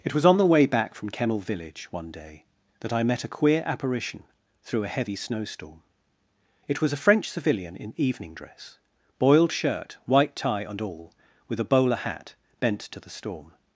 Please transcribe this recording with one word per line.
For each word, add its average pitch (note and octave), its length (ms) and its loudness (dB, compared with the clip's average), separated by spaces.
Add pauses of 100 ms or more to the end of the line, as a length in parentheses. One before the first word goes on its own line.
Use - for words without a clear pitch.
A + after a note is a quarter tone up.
It C#3+ 120 -2
was D3 100 2
on F#3 120 8
the G3 100 4
way D#3 180 8
back A2+ 300 -2
from G#2 160 -8
Kemmel A2+ 320 -2
village E2+ 480 -8
one E2 180 -8
day D#2 340 -16 (360)
that - 140 -4
I A#2 100 2
met A#2+ 200 0
a - 100 -8
queer D3+ 340 4
apparition B2+ 560 -4 (400)
through A2 200 -2
a G2+ 120 -6
heavy G#2+ 200 -2
snowstorm. F#2 680 -8 (840)
It C#3+ 140 -2
was D3+ 100 2
a C#3 120 -6
French G#3+ 260 4
civilian G2 460 -2
in A2 220 -12
evening A#2 360 -2
dress - 440 -18 (420)
boiled D3+ 320 6
shirt, G2+ 460 -4 (100)
white C#3 280 4
tie, G#2+ 280 -4
and G2+ 180 -8
all E2 320 -8 (340)
with A2+ 120 -4
a A2+ 60 0
bowler B2+ 320 4
hat - 360 -10 (260)
bent G#2+ 200 0
to - 200 -14
the - 120 -18
storm. D#2+ 420 -10 (220)